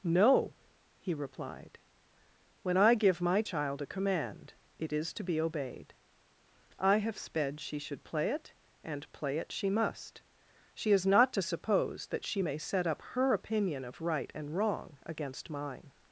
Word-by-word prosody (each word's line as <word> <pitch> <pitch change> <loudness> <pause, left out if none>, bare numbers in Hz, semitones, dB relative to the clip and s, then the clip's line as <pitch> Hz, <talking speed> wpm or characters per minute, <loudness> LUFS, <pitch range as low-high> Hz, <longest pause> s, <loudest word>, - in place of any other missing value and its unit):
"No," 190 +10 +5 0.4
he 180 - -3
replied, 140 -4 -8 0.9
"when 180 0 +1
I 215 +5 +8
give 195 -6 +4
my 180 +5 +3
child 145 -7 -2
a - - -2
command, 190 -2 -2 0.2
it 160 -1 -4
is 155 +2 -1
to 205 - -7
be 160 -3 +1
obeyed; 155 -5 -4 0.8
I 195 +3 +5
have 220 0 -3
sped 150 -1 -3
she 150 -1 -5
should 145 -1 -8
play 155 -2 0
it, 305 +2 -6 0.3
and 145 -2 -7
play 145 +1 -2
it - - -7
she 195 - -1
must; 220 +3 -1 0.5
she 215 - 0
is 195 -1 +5
not 240 +7 +7
to 195 - +2
suppose 185 +3 0
that - - -4
she 195 - 0
may 155 -6 -1
set 180 +3 -1
up 160 - -1
her 260 0 +2
opinion 195 -9 -1
of 125 +5 -11
right 165 -3 -1
and 150 +1 -6
wrong 190 -8 -1
against 150 -3 -7
mine." 145 -1 -7
170 Hz, 170 wpm, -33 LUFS, 150-200 Hz, 0.9 s, I